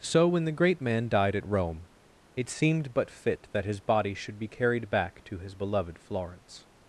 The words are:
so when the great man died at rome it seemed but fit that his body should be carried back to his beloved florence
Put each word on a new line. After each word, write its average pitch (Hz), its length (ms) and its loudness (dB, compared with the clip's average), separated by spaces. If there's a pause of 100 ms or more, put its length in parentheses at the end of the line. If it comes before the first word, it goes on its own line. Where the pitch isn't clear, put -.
so 170 240 4
when 175 180 2
the 160 60 0
great 165 300 2
man 117 280 0
died 101 260 4
at 101 100 -2
rome 87 420 -2 (480)
it 127 140 -4
seemed 156 420 0
but - 200 -2
fit - 400 -4
that 101 140 -2
his 104 160 -2
body 104 340 0
should 104 240 -12
be 110 80 -6
carried 120 420 0
back 98 360 -2
to 98 120 -8
his 92 160 -10
beloved 95 480 -4
florence - 680 -10 (200)